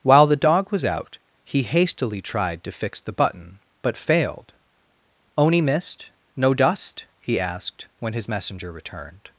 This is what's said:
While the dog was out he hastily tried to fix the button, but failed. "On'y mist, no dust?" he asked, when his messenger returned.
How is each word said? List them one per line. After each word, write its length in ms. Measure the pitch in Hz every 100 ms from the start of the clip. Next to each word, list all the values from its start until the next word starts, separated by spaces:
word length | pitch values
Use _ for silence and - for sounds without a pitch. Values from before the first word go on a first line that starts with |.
While 220 | 131 139
the 100 | 151
dog 360 | 147 156 175 196
was 120 | 196
out 360 | 123 143 - - _ _
he 200 | - 139
hastily 580 | 110 165 180 - 120 104
tried 420 | - 110 90 85
to 80 | -
fix 280 | - 104 -
the 120 | -
button, 480 | 101 143 90 85 98 _ _
but 160 | 120 -
failed. 560 | - 165 107 - - _ _ _ _ _ _ _ _ -
"On'y 240 | 151 170
mist, 500 | 147 151 - - - _ _ -
no 180 | 131
dust?" 520 | 131 131 - - - - _
he 200 | - 98
asked, 480 | 90 90 - - - _
when 140 | 117
his 140 | 113 104
messenger 440 | 104 - 92 87
returned. 560 | 82 - 85 73 90 -